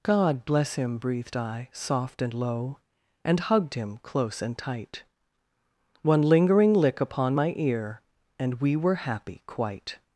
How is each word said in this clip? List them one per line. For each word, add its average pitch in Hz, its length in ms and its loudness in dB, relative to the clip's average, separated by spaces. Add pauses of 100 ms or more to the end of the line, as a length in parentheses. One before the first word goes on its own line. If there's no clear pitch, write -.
"God 180 420 2
bless 147 300 2
him," 120 220 -2
breathed 123 400 -4
I 117 340 -6
soft - 520 -4
and 120 100 -2
low, 120 460 -4 (460)
And 175 160 2
hugged 202 320 0
him 104 240 -6
close - 440 -4
and 117 160 -4
tight. - 460 -10 (1000)
One 156 180 4
lingering 185 520 6
lick 151 280 2
upon 131 340 0
my 147 240 0
ear 113 460 -2 (360)
And 123 220 -4
we 143 160 0
were 175 300 0
happy 107 400 -8
quite. - 520 -8 (160)